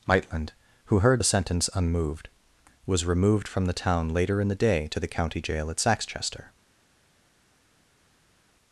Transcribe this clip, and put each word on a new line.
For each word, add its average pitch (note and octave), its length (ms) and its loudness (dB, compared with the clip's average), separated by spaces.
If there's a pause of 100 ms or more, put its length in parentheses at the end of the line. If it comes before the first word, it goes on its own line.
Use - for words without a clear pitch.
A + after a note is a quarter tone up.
"Maitland, E2+ 460 0 (320)
who G#2+ 140 4
heard B2 220 4
the A#2+ 80 -2
sentence F2+ 480 0
unmoved, E2+ 560 -2 (560)
was F2+ 200 0
removed F#2+ 420 2
from F#2 200 -2
the F2 60 0
town E2+ 360 0
later F2+ 320 0
in G2+ 80 0
the - 100 -2
day E2+ 300 2
to - 100 -6
the E2+ 100 -4
county E2 320 -4
jail D#2 300 -4
at D#2+ 60 -8
Saxchester." - 760 -4 (2250)